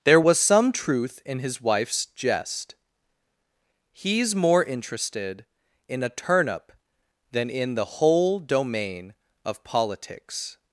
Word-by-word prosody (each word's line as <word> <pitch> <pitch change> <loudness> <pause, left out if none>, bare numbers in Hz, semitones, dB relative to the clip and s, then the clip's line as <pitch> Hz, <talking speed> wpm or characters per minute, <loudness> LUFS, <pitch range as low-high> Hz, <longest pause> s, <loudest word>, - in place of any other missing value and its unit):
There 160 +3 +9
was 165 0 +6
some 210 +8 +6
truth 130 - -3
in 135 -2 -6
his 130 -2 -5
wife's 110 -3 0
jest:" - - -4 1.1
He's 220 +3 0
more 180 -2 +4
interested 110 -4 -6 0.4
in 130 0 -4
a - - -1
turnip 175 +5 0 0.6
than 120 0 -2
in 125 -1 -3
the 115 - -5
whole 175 +5 +4
domain 110 - -3 0.3
of 110 0 -7
politics." 115 -5 -5
130 Hz, 115 wpm, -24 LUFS, 115-170 Hz, 1.1 s, There